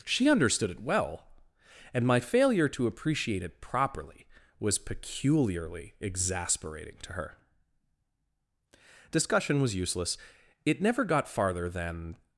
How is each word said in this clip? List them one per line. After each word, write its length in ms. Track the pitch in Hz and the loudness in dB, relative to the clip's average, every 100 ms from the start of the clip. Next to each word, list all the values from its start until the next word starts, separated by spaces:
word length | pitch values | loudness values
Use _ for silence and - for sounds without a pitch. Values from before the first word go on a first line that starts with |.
She 240 | - - 269 | -4 2 6
understood 400 | 269 120 - 104 | 6 4 4 0
it 120 | 85 | -4
well, 460 | 117 196 87 80 - - - _ - - - | -2 0 -2 -8 -16 -20 -20 _ -20 -20 -6
and 120 | 127 | 0
my 140 | 123 123 | 4 4
failure 480 | - 240 269 208 143 | 4 4 4 4 2
to 180 | - 120 | 2 -2
appreciate 560 | - 156 151 - 95 | 0 -2 -2 -2 -4
it 180 | 90 - | -4 -12
properly 640 | - 123 135 - 73 - - - _ _ | -6 -2 -2 -4 -12 -18 -20 -20 _ _
was 200 | 107 - | 0 0
peculiarly 1120 | - - - - 135 156 113 87 82 85 - _ | -4 -10 -8 -2 2 4 2 0 -6 -10 -14 _
exasperating 960 | 101 90 92 92 87 - 80 78 78 - | -6 -2 -2 -2 -2 -4 -4 -10 -14 -16
to 140 | - | -10
her. 220 | 85 76 - _ _ _ _ _ _ _ _ _ _ _ _ _ - - - - | -8 -10 -12 _ _ _ _ _ _ _ _ _ _ _ _ _ -20 -20 -20 -4
Discussion 500 | 160 - 208 - 143 | -2 2 0 2 2
was 140 | 131 | 2
useless. 420 | 95 90 - 87 - - - _ _ | 0 -2 -2 -4 -6 -12 -20 _ _
It 160 | 147 156 | -2 0
never 240 | 202 247 | 0 0
got 220 | 208 151 - | 0 0 0
farther 420 | - 98 87 87 | 0 0 0 -4
than 500 | 87 85 85 82 80 _ | -4 -6 -6 -10 -12 _